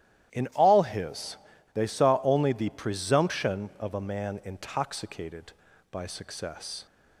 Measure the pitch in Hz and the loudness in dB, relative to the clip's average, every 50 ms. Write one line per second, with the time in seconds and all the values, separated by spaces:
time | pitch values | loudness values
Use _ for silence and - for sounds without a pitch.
0 | _ _ _ _ _ _ - 123 127 - - - 156 190 208 208 165 120 110 104 | _ _ _ _ _ _ -6 -4 -4 -4 2 4 6 8 8 8 6 4 -2 -4
1 | 90 76 - - - - - - - - - _ _ _ _ 107 110 107 - - | -4 -4 -8 -10 -10 -12 -12 -16 -20 -20 -20 _ _ _ _ -2 -2 -2 2 4
2 | 147 135 135 131 - 135 139 143 147 139 127 107 110 101 - - - 110 101 92 | 6 6 6 4 4 4 4 4 4 2 0 0 -2 -4 -4 -4 -6 -4 -4 -4
3 | 90 98 131 143 170 175 - - - 113 95 98 104 101 - - 110 104 92 101 | 0 4 4 4 4 2 -2 -2 -2 -2 -2 -2 -6 -10 -10 -10 -8 -6 -6 -6
4 | 98 98 101 101 101 101 98 98 - 98 95 90 - - - 135 139 - - - | -6 -4 -4 -4 -4 -6 -6 -8 -8 -10 -10 -10 -12 -6 -4 -4 -4 -4 -6 -10
5 | - - - - 87 82 82 82 80 - _ _ _ _ _ _ _ _ - 92 | -10 -10 -10 -10 -10 -10 -10 -14 -16 -18 _ _ _ _ _ _ _ _ -10 -10
6 | 90 92 - - 98 - - - 98 85 76 - - - - - - _ _ _ | -8 -8 -10 -12 -14 -14 -10 -10 -8 -10 -10 -12 -12 -12 -12 -14 -14 _ _ _
7 | _ _ _ _ | _ _ _ _